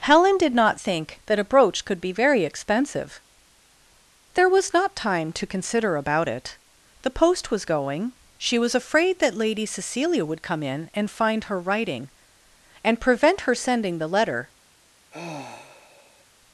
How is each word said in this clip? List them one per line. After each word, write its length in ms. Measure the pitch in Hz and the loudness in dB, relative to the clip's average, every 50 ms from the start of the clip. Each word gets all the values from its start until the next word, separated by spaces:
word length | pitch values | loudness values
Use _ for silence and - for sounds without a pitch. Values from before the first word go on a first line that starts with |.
Helen 380 | - - 294 330 359 392 392 370 | 6 6 6 6 8 6 4 4
did 160 | 349 294 240 | 2 2 4
not 260 | 240 220 208 - - | 4 2 2 2 0
think 400 | - 214 180 160 156 - - - _ | -4 -4 -4 -4 -4 -8 -12 -20 _
that 160 | - 214 202 | -2 -2 -2
a 40 | 202 | 0
brooch 380 | - - 269 254 185 - - - | 4 6 6 6 6 2 -4 -4
could 160 | - 202 170 | -4 -6 -4
be 140 | 190 185 180 | -4 -6 -2
very 320 | 220 240 294 285 226 165 | 2 2 4 4 2 2
expensive; 760 | 143 - - - - 208 226 285 - - 139 135 139 - - _ _ _ _ _ _ _ _ _ _ _ _ _ _ _ _ _ _ _ _ _ _ _ | 0 -4 -8 -2 0 0 0 0 -2 -4 -8 -8 -8 -14 -20 _ _ _ _ _ _ _ _ _ _ _ _ _ _ _ _ _ _ _ _ _ _ _
there 120 | 359 359 | 2 4
was 260 | 370 370 392 370 - - | 6 4 4 2 2 2
not 220 | 339 392 381 - | 2 2 2 -4
time 380 | - - 214 185 170 160 160 165 | -4 -2 -2 0 0 -2 -4 -6
to 200 | - 202 - - | -6 -8 -6 -6
consider 440 | 190 175 - - 233 220 202 165 | -6 -6 -2 -2 0 0 0 -2
about 320 | 147 139 147 147 160 165 139 | -2 -2 0 0 0 0 0
it 280 | 113 127 _ - - - _ _ _ _ _ _ _ _ | -4 -6 _ -14 -18 -18 _ _ _ _ _ _ _ _
the 100 | - 262 | -8 -6
post 400 | 254 - 320 339 370 - - - | 0 2 2 2 2 0 -2 -4
was 140 | 247 196 - | -4 -4 -2
going 480 | - 165 147 139 139 139 156 214 247 - _ _ _ _ | -2 -2 -2 -2 -4 -4 -4 -6 -8 -10 _ _ _ _
she 220 | _ - - 247 233 | _ -4 0 2 2
was 160 | 233 240 240 | 2 2 0
afraid 420 | 247 - - - 302 339 370 359 | -2 -2 0 0 2 2 2 2
that 160 | - 320 254 180 | 2 0 0 0
Lady 320 | 214 220 220 220 214 220 | 0 -2 -2 -2 -2 -4
Cecilia 580 | 196 - - - - - 240 285 349 349 247 165 | -6 -6 -8 -10 -6 -4 -2 0 0 0 0 0
would 200 | 151 160 160 - | -2 -4 -6 -4
come 180 | - 175 156 | -4 -4 -4
in 300 | 147 131 131 147 165 - - | -2 -4 -6 -6 -8 -6 -4
and 160 | 208 214 208 | -4 -4 -4
find 360 | - - 226 220 220 220 - | -2 -2 0 0 0 -2 -4
her 140 | - 208 180 | -4 -6 -4
writing, 520 | 170 185 202 220 226 190 143 113 135 135 _ _ _ _ _ _ _ _ _ _ _ _ - - - | -2 -2 -2 -2 -2 -4 -6 -8 -8 -12 _ _ _ _ _ _ _ _ _ _ _ _ -20 -4 0
and 180 | 214 233 233 | 0 0 2
prevent 400 | - 254 247 240 - 311 392 403 | 2 0 2 4 4 2 2 2
her 140 | - - 240 | 0 -2 -2
sending 420 | 240 - 254 247 233 214 185 170 | 0 0 0 0 0 0 -4 -4
the 100 | 160 156 | -4 -4
letter. 440 | 156 180 202 226 175 135 117 131 - _ _ _ _ _ _ _ _ _ _ _ _ - 156 170 170 156 143 131 120 - - - - - - - - - - _ _ _ _ _ _ _ _ _ _ | 0 0 0 0 0 -2 -6 -8 -10 _ _ _ _ _ _ _ _ _ _ _ _ -16 -14 -12 -12 -12 -12 -12 -14 -16 -20 -20 -20 -20 -20 -20 -20 -20 -20 _ _ _ _ _ _ _ _ _ _